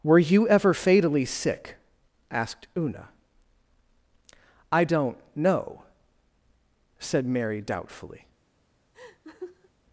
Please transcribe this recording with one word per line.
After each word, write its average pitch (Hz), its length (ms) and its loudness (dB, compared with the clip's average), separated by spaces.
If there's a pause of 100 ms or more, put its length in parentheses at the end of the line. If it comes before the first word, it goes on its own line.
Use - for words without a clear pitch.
"Were 156 160 6
you 190 280 4
ever 202 260 4
fatally 170 540 2
sick?" - 500 -6 (560)
asked - 460 -8
Una. 135 320 -8 (1600)
"I 170 140 2
don't 147 320 -2 (180)
know," 160 500 -2 (1160)
said 135 260 -4
Mary 113 360 -4
doubtfully. - 640 -14 (1700)